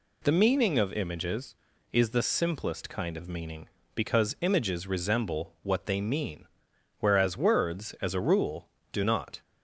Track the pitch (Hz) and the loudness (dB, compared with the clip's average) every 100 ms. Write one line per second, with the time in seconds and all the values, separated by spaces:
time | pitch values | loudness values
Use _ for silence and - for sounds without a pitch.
0 | _ _ - 165 220 277 220 139 98 - | _ _ 2 4 4 4 2 2 2 0
1 | 87 85 87 107 - _ _ _ _ 117 | -2 -2 -2 -4 -6 _ _ _ _ 2
2 | 113 123 - - 170 160 87 80 - - | 2 2 0 0 0 0 -4 -4 -8 -6
3 | 87 82 87 87 80 80 95 _ _ - | -4 -6 -6 -6 -6 -10 -14 _ _ -6
4 | 107 117 107 - 180 196 98 87 95 92 | 2 2 2 0 0 0 0 -4 -2 -2
5 | 90 117 104 78 85 _ 98 95 - 98 | 0 0 0 -4 -6 _ -2 -2 0 -2
6 | 104 147 120 76 - _ _ _ _ _ | 0 -2 -4 -10 -18 _ _ _ _ _
7 | 107 98 95 95 180 208 85 90 110 - | 2 4 2 2 2 2 0 -4 -10 -4
8 | 92 92 117 196 101 78 - _ _ 101 | -2 0 2 2 0 -6 -12 _ _ -2
9 | 101 107 67 - _ _ | 2 0 -2 -16 _ _